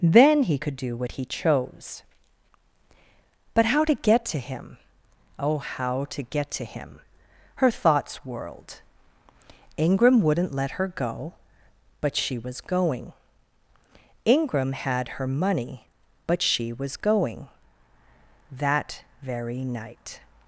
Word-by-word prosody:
Then 265 - +9
he 155 - +1
could 145 -1 -5
do 125 -3 -4
what 125 0 -5
he 130 - -6
chose. 140 -1 -1 1.5
But 230 0 +5
how 295 +7 +4
to 310 -1 +3
get 230 -1 +4
to 160 - -2
him? 130 -1 -9 0.6
Oh, 150 +2 0
how 130 0 -3
to 140 - -5
get 145 +4 -4
to - - -3
him? - - -13 0.6
Her 260 -2 +5
thoughts 150 -7 +1
whirled. 125 -2 -10 1.0
Ingram 200 +9 +6
wouldn't 155 0 +1
let 135 0 -2
her 190 - -1
go, 140 -1 -6 0.7
but 145 -2 -1
she 130 -3 0
was 125 +2 -8
going. 180 -8 -1 1.1
Ingram 230 - +3
had 125 -2 -2
her 130 +2 -5
money, 135 - -2 0.4
but 175 +1 +1
she 115 -9 +2
was 135 +3 -6
going. 210 - 0 1.0
That 145 +2 -1 0.2
very 125 -1 -6
night. 120 -3 -9
145 Hz, 125 wpm, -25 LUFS, 130-185 Hz, 1.5 s, Then